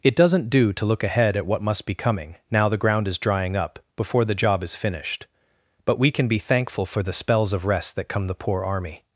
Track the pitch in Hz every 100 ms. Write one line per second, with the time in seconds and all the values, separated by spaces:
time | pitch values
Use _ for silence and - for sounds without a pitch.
0 | 139 123 170 175 120 131 113 95 104 110
1 | 98 120 110 101 87 107 104 104 - 95
2 | 120 101 78 82 _ 107 107 104 110 107
3 | 98 90 107 98 92 98 82 - _ -
4 | 107 123 110 101 110 98 87 - 107 82
5 | - - - _ _ _ _ _ - 113
6 | 139 - 123 110 - 127 123 - 95 107
7 | 92 - - 113 104 98 92 92 - -
8 | 90 104 95 90 - 95 95 95 87 80
9 | _